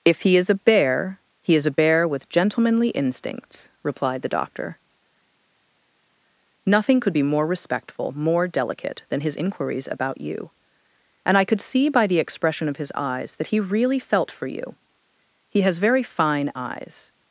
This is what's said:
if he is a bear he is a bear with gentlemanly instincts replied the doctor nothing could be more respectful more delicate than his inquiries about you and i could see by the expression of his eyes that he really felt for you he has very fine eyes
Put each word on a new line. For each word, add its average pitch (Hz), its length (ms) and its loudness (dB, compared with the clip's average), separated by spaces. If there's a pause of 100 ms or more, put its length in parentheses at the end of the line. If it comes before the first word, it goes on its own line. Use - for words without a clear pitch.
if 165 180 4
he 185 140 4
is 180 140 2
a 202 60 4
bear 190 640 2 (200)
he - 120 2
is 147 140 2
a 143 100 -2
bear 160 320 2
with 147 220 -6
gentlemanly 226 640 2
instincts - 800 -6 (140)
replied 131 400 -4
the 135 60 -4
doctor - 500 -6 (1900)
nothing 214 340 4
could 180 140 -2
be 151 100 2
more 151 240 0
respectful 139 640 -6
more 165 380 0
delicate - 580 -4
than 143 140 -4
his 147 160 -4
inquiries 135 560 -4
about - 280 -4
you 147 300 -10 (720)
and 190 140 4
i 196 80 4
could 202 160 0
see 262 280 0
by 240 180 2
the 180 100 2
expression 156 500 -2
of 143 100 -4
his 147 180 -8
eyes 127 400 -6
that - 120 -6
he 214 120 0
really 226 400 0
felt 196 320 0
for - 160 -10
you - 280 -10 (760)
he 202 120 2
has 185 160 0
very 233 260 2
fine 147 520 0
eyes - 560 -12 (200)